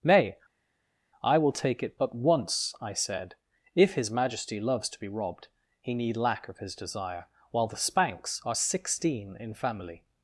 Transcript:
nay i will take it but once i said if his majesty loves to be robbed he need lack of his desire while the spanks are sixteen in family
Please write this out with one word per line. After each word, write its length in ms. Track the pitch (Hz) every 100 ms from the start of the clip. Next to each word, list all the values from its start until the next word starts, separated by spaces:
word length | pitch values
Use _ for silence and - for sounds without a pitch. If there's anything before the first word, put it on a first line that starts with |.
nay 340 | 151 190 104 - _ _ _ _ _ _ _ _
i 160 | 117 156
will 140 | 147
take 300 | - 139 120
it 140 | - _
but 160 | 131
once 640 | 120 135 160 - - - -
i 120 | -
said 440 | 98 - 95 92 - _ _ _ -
if 180 | 190
his 160 | - 107
majesty 480 | 117 131 113 - 104
loves 300 | 113 123 -
to 100 | -
be 80 | 101
robbed 400 | 107 95 82 - _ _ _
he 140 | -
need 220 | 120 117 113
lack 320 | 120 104 -
of 100 | -
his 160 | 98
desire 520 | - 95 107 92 87 - _ _
while 160 | 120 113
the 80 | 110
spanks 680 | - - 170 95 - -
are 120 | 120
sixteen 840 | 113 - 185 - - 165 123 98 92
in 160 | 113
family 520 | 107 127 107 90 82 _ _